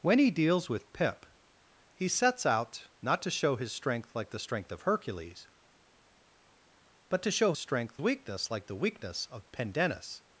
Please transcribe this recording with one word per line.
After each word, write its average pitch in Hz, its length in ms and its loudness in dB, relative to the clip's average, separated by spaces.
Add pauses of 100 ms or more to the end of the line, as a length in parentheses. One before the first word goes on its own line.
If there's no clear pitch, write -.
When 208 180 6
he 269 120 6
deals 165 380 2
with - 240 -4
Pip - 320 0 (680)
he 185 140 -4
sets 247 400 2
out 117 420 0 (120)
not 139 200 0
to - 80 -4
show 143 260 2
his 113 160 -6
strength - 440 -4
like 110 160 -4
the 110 80 -8
strength - 320 -6
of - 100 -8
Hercules, 90 680 -4 (1600)
but 185 100 2
to 214 100 0
show 196 260 4
strength 120 440 -4
weakness 185 500 -2
like - 160 -4
the 101 80 -6
weakness 110 520 -4
of 120 260 -16
Pendennis. 131 680 -4 (160)